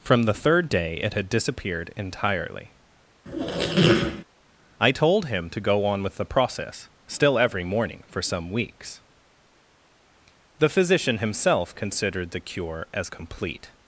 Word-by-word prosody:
From 125 -2 +4
the 105 -2 +3
third 160 - +3
day 85 - -1
it 110 -2 -1
had 100 -3 -3
disappeared 100 - -2
entirely. 95 -4 -4 2.1
I 120 +4 +7
told 165 - +3
him 90 - -4
to 110 - -7
go 100 -1 +2
on 100 -1 0
with 95 - -6
the - - -2
process - - -2 0.2
still 145 -2 +4
every 100 -7 +2
morning 105 +5 -3
for - - -6
some 90 -1 -2
weeks. 115 0 -6 1.6
The 155 - +6
physician 175 -9 +3
himself 105 -5 +1
considered 100 -4 -1
the 90 - -6
cure 80 -2 -8
as - - -4
complete. - - -10
105 Hz, 135 wpm, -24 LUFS, 90-125 Hz, 2.1 s, I